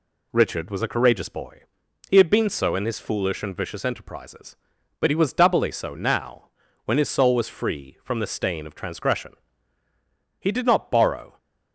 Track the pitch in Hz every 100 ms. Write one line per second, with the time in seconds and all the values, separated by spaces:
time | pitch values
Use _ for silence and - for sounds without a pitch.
0 | _ _ _ 113 113 - 95 98 107 120
1 | 123 107 82 - 64 - _ _ _ _
2 | - 196 170 226 214 - 90 92 104 110
3 | - 107 95 95 104 92 92 101 127 123
4 | - 76 65 - - _ _ _ _ _
5 | 131 156 151 - 180 170 95 - 78 76
6 | 113 123 65 - _ _ _ _ - 127
7 | 143 - 127 123 113 - 117 76 67 _
8 | - 117 104 - 101 82 76 - 95 85
9 | 139 113 - _ _ _ _ _ _ _
10 | _ _ _ _ - 214 247 190 - 117
11 | 98 65 55 _ _ _ _